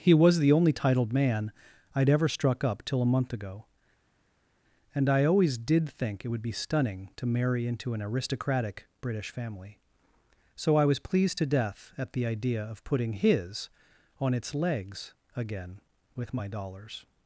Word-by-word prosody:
He 175 0 +8
was 170 +2 +8
the 145 -1 +6
only 155 +1 +6
titled 125 -5 +1
man 115 -6 +1 0.4
I'd 135 0 +3
ever 150 +3 +5
struck 135 -1 0
up 135 - -1
till 130 -2 -1
a 120 0 +3
month 130 -1 0
ago, 100 -1 -9 1.3
and 140 -1 +2
I 135 +1 +5
always 170 -5 +4
did 155 +7 +1
think 110 -8 -6
it 120 - -6
would 115 -2 -4
be 115 -1 -4
stunning 105 -8 -2
to - - -8
marry 120 0 0
into 120 0 -4
an 105 - -5
aristocratic 125 -1 -3 0.2
British 110 -5 -6
family, 105 -4 -10 0.8
so 155 -1 +2
I 150 - +6
was 140 -2 +3
pleased 185 +2 +1
to 160 - +1
death 120 -8 -2
at 130 -2 -7
the 125 -2 -1
idea 115 0 -2
of 105 0 -10
putting 120 -6 -1
his 100 -1 +1 0.5
on 130 -2 +1
its 120 +4 -5
legs 140 - -4 0.2
again 100 -6 -7 0.4
with 120 -1 -7
my 105 -6 -4
dollars. 100 +1 -10
125 Hz, 170 wpm, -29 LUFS, 110-140 Hz, 1.3 s, He